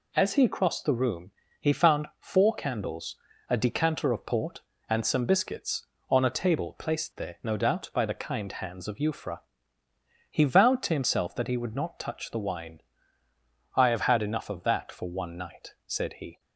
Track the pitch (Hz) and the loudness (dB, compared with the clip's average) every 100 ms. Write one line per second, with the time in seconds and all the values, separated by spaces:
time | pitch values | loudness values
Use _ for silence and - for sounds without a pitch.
0 | _ - 196 - 247 - 185 - - 120 | _ 2 4 4 4 4 0 0 0 2
1 | 127 87 90 _ _ _ 143 143 170 147 | 0 -2 -10 _ _ _ 0 4 4 4
2 | 151 _ - 185 202 - 143 117 87 80 | -2 _ 0 4 4 2 -6 -4 -4 -6
3 | - - _ _ _ 120 120 - 160 156 | -10 -14 _ _ _ 0 0 2 0 2
4 | 139 117 - 113 151 - _ _ _ 113 | 0 -2 -2 -2 -2 -10 _ _ _ -2
5 | - 127 120 185 - - - - _ _ | 0 0 2 0 0 -8 -6 -8 _ _
6 | _ 131 127 - 185 160 85 - - 160 | _ 2 2 0 0 0 -2 -6 -4 -4
7 | - - 85 - 113 107 117 180 - 135 | -6 -10 -10 -6 -4 0 0 0 -4 -2
8 | 107 - - 127 101 - 90 92 92 101 | -2 -4 -4 -4 -4 -6 -8 -6 -8 -2
9 | 151 - - 85 _ _ _ _ _ _ | -2 -2 -8 -10 _ _ _ _ _ _
10 | _ _ _ - 143 180 233 262 - 151 | _ _ _ 0 4 6 6 4 0 0
11 | 131 104 90 - 120 123 120 117 170 _ | 0 0 -2 -4 -2 -2 -2 -4 -6 _
12 | - - - 117 101 87 82 78 _ _ | -10 -8 -8 -4 -4 -6 -8 -16 _ _
13 | _ _ _ _ _ _ _ - 127 113 | _ _ _ _ _ _ _ 2 4 4
14 | - 120 104 110 - 90 117 101 - - | 2 2 2 -4 -4 -4 0 0 -2 -10
15 | 90 90 85 85 90 - - _ _ - | -6 -4 -6 -6 -10 -12 -20 _ _ -6
16 | 87 - 82 82 _ | -6 -6 -14 -14 _